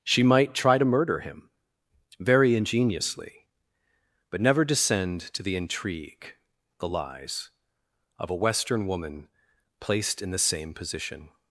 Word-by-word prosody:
She 125 - +4
might 130 +2 +5
try 130 -1 +5
to 140 - +3
murder 125 -1 +2
him, - - -15 0.7
very 125 -1 +5
ingeniously, 115 +1 -2 0.8
but - - -6
never 135 +6 +4
descend 100 - +1
to - - -5
the 95 0 -3
intrigue, 90 -2 -7 0.4
the - - -5
lies, 70 0 -7 0.7
of - - -8
a 90 - -3
Western 110 +1 0
woman 80 -6 -7 0.5
placed 105 0 -2
in 95 - -8
the 95 - -4
same 80 +1 +1
position. - - -9
105 Hz, 130 wpm, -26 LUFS, 90-125 Hz, 0.8 s, might